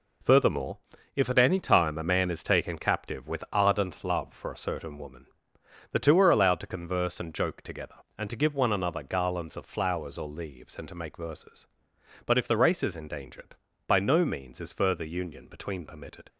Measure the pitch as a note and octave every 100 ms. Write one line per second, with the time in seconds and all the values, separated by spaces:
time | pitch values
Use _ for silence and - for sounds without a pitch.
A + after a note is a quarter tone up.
0 | _ _ - C3+ B2 C#2+ C2+ - _ -
1 | _ - B2 B2 C3 F#3 - G2 D#2+ D2+
2 | D#2+ F#2 F#2 E2+ - F#2+ F2+ E2 - F2+
3 | - C#2 C#2+ D#2+ - G#2 G2+ G2+ F#2 -
4 | F#2 E2+ C#2 - D#2 C2+ - D2+ D#2+ D2
5 | C#2+ C2 - _ _ _ _ - _ -
6 | - E3+ F#3+ A#2+ F#2+ F2+ - F2 E2+ F2+
7 | F2+ - E2 D#2+ E2+ - - D2 C2+ -
8 | _ - G#2+ A2+ D3+ C#3+ A#2+ G2+ F2+ E2
9 | C#2+ F#2 F2+ F2+ E2 - - - F#2 F2
10 | D2 D#2+ D2+ D2+ D#2+ B1+ B1 - D#2 F2
11 | E2 - E2 D#2 - - - _ _ _
12 | _ - - B2 - A2 C3+ F3+ A2 E2+
13 | D#2 D2+ C2+ - - - _ _ - G2
14 | G2+ D#3+ D#3 D2+ C2 - E2+ - F#2+ E2
15 | D#2+ F2 F2+ C#2+ - - - F#2+ D#2+ D#2
16 | C#2 - -